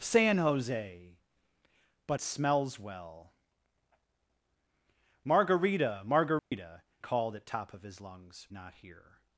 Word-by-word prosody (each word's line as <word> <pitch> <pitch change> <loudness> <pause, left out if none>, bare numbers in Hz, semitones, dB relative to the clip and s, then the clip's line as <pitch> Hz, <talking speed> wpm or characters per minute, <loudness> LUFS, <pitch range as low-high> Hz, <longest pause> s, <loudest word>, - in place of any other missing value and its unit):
San 220 -4 +5
Jose! 110 - -3 0.9
but - - -2
smells 140 -3 -1
well! 90 -5 -15 1.9
Margarita! 185 - +3
Margarita!" 145 - -1 0.2
called 115 -3 -3
at 105 0 -16
top - - -8
of 100 - -18
his 100 -3 -16
lungs; 90 -2 -18
not 90 -2 -16
hear. - - -24
105 Hz, 95 wpm, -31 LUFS, 90-150 Hz, 1.9 s, San